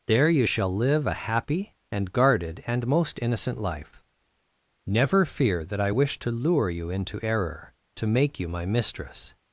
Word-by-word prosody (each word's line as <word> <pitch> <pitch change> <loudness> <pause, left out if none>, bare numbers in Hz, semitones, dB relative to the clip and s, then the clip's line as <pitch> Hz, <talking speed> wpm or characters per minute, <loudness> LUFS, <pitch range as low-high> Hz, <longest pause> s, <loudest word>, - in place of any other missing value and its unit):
There 125 +8 +5
you 140 -9 +4
shall 95 -3 +1
live 135 +9 +2
a - - 0
happy, 145 - -3 0.2
and 100 -2 -4
guarded, 120 -11 +3
and 120 0 -2
most 155 +4 +1
innocent 120 +1 0
life. 80 -7 -7 0.8
Never 135 - +4
fear 95 - 0
that 100 +4 -5
I 100 0 +1
wish 140 +8 +1
to 120 - -3
lure 120 - +1
you 85 0 -6
into 95 0 -4
error, 110 -7 -3 0.2
to 110 - -3
make 135 +5 +1
you 90 - -3
my 85 +1 -5
mistress. 110 +2 -3
115 Hz, 170 wpm, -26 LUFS, 95-135 Hz, 0.8 s, There